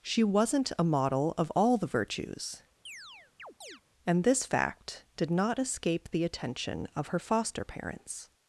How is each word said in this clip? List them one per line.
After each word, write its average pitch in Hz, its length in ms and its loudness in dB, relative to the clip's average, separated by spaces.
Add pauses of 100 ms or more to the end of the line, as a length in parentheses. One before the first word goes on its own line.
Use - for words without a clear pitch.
She - 220 2
wasn't 220 560 4
a 175 40 4
model 139 540 4
of 156 140 0
all 233 260 4
the 190 100 -2
virtues, - 760 -4 (1400)
and 175 180 4
this 262 220 4
fact - 580 -2 (120)
did 160 140 0
not 202 300 0
escape 175 500 -2
the 165 140 0
attention - 720 -6
of 151 120 -4
her 175 120 -2
foster - 440 -2
parents. - 680 -12 (180)